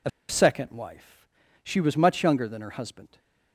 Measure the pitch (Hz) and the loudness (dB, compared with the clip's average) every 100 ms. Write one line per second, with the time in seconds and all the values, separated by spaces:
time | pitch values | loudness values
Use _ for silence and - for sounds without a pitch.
0 | 139 _ - - 151 - 123 117 101 80 | -8 _ -8 4 4 4 -12 -10 -14 -14
1 | - _ _ _ _ _ - 202 151 151 | -20 _ _ _ _ _ -4 0 0 4
2 | 175 - 170 139 113 110 107 - 113 - | 2 4 0 2 -2 -8 -12 -10 -12 -14
3 | - _ _ _ _ | -20 _ _ _ _